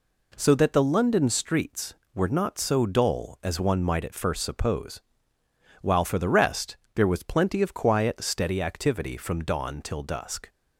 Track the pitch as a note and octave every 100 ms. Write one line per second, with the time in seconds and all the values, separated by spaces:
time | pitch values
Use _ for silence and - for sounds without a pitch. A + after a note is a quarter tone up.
0 | _ _ _ - - C#3 D#3 D3 C#3 F3
1 | A#3+ A3 C3 - - E3 - - - -
2 | _ F#2+ F#2+ D3+ G3+ - - C#3 A2+ F#2
3 | A#2+ B1+ A#1 - F#2 E2+ F#2+ F#2+ F2 E2
4 | - - F#2+ D2 - - A#2+ E2+ - -
5 | _ _ _ _ _ _ _ - F#2 F2+
6 | F2 F#2+ F2+ F#3+ E2+ - - - _ -
7 | G2+ F2 - D#3 F#3+ G3 G3 - A#2+ G#2+
8 | A2 - - - F2 F#2+ E2 - D3 G2+
9 | C#2 B1+ - E2+ D#2+ D#2 B1+ C#2+ - D2+
10 | C#2+ D#2+ - - - _ _